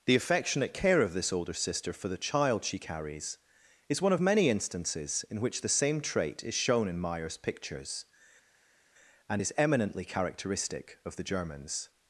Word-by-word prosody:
The 125 - +8
affectionate 150 -1 +2
care 185 -2 +5
of 90 - +2
this 95 -1 0
older 90 -2 -2
sister - - -2
for - - -6
the 95 -1 -5
child 130 0 +2
she 95 - -2
carries 75 -4 -7 0.5
is 145 - +1
one 195 0 +5
of 180 - +2
many 195 +2 +6
instances 85 -8 -1
in 105 0 -5
which 125 - -1
the - - -3
same 150 +2 +4
trait 145 - -1
is 115 - -6
shown 120 -2 +3
in 85 -1 -5
Meyer's 80 -2 -4
pictures, 65 0 -6 1.3
and 105 -1 0
is 100 - -1
eminently 125 -11 +2
characteristic 95 +1 -3
of - - -9
the - - -8
Germans. 80 -6 -4
100 Hz, 170 wpm, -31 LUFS, 85-145 Hz, 1.3 s, The